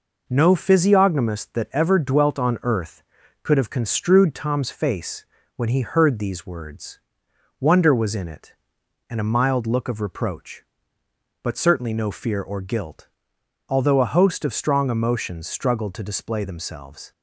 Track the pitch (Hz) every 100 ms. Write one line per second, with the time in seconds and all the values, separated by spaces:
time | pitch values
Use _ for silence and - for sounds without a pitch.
0 | _ _ _ 127 165 185 - 190 185 202
1 | 190 151 113 107 - 117 107 139 165 190
2 | 131 139 147 143 123 120 123 104 82 -
3 | _ _ _ _ - 143 120 127 113 -
4 | - 190 185 - 151 147 131 - 151 95
5 | - - _ _ _ - 113 131 117 165
6 | 160 110 101 90 - 85 76 76 - -
7 | _ _ _ _ _ _ 139 180 160 123
8 | 110 104 85 78 - _ _ _ _ _
9 | _ 113 107 117 131 127 113 123 127 107
10 | 101 - 110 82 - - _ _ _ _
11 | _ _ _ _ 123 - 170 156 120 110
12 | 107 - 117 101 - 101 95 113 82 -
13 | _ _ _ _ _ _ _ 135 131 139
14 | 117 143 190 - 139 - - 139 139 113
15 | 117 120 - 85 82 - 131 120 107 92
16 | 98 - - 110 95 85 - 76 69 71
17 | - _